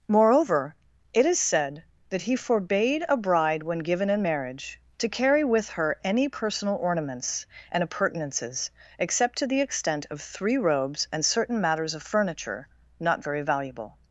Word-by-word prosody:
Moreover, 215 - +5 0.4
it 240 +5 +5
is 350 0 +4
said 145 +1 +1 0.3
that 190 -2 -3
he 255 +3 +1
forbade 230 - +1
a 285 - +4
bride 165 - +2
when 165 +1 -4
given 180 +5 -1
in 205 +1 +2
marriage 140 -6 -4 0.2
to 230 - 0
carry 265 +7 +3
with 225 -6 +1
her 160 -2 -1
any 245 +9 +2
personal 205 -4 -2
ornaments 155 -8 -2 0.3
and 175 0 +1
appurtenances, 150 -9 -3 0.3
except 245 +7 +1
to 285 - 0
the 270 +1 +1
extent 160 - -1
of 150 -1 -9
three 210 +10 -2
robes 145 - 0
and 155 0 0
certain 230 +3 +2
matters 160 -3 0
of 155 - -11
furniture 205 -7 -2 0.3
not 170 0 0
very 145 0 -3
valuable. 135 -7 -4
175 Hz, 155 wpm, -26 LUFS, 150-225 Hz, 0.4 s, Moreover